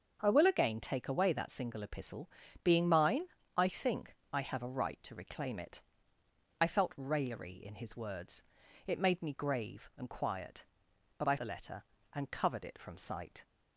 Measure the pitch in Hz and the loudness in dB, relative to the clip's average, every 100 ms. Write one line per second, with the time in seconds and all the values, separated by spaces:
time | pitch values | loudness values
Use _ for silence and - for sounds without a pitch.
0 | _ _ 208 240 359 - 127 110 - 131 | _ _ 6 8 6 4 2 0 -2 -4
1 | - 135 190 135 - - 123 110 104 - | -2 0 2 0 -2 -4 -4 -6 -8 -4
2 | - 101 165 - - - - 170 175 160 | -6 -6 -12 -16 -20 -2 4 6 6 6
3 | 156 254 359 _ _ - 240 - 262 135 | 6 2 -4 _ _ 0 0 0 -2 -2
4 | - - _ 143 135 127 123 131 90 - | -8 -20 _ -4 -2 -4 -4 -2 -2 -2
5 | - 101 90 - 135 104 85 - _ _ | -12 -12 -10 -6 -4 -4 -6 -10 _ _
6 | _ _ _ _ _ _ 170 - 185 - | _ _ _ _ _ _ 2 2 0 -2
7 | 135 151 131 110 92 92 - 104 113 - | -2 0 0 -4 -10 -12 -14 -8 -8 -6
8 | 110 92 90 - _ _ - - - - | -6 -6 -6 -8 _ _ -20 -14 -4 0
9 | 190 180 160 139 147 131 104 104 - - | 2 2 -2 -2 -2 -2 -4 -10 -18 -12
10 | 123 - 127 95 87 - - _ _ _ | -10 -4 -2 -2 -6 -10 -12 _ _ _
11 | _ _ 143 139 113 87 - 101 - _ | _ _ 0 0 -2 -6 -6 -8 -12 _
12 | _ 147 139 - - 117 - - - 85 | _ -8 -6 0 0 0 -8 -10 -8 0
13 | - 87 87 - - _ _ | 2 0 -6 -12 -18 _ _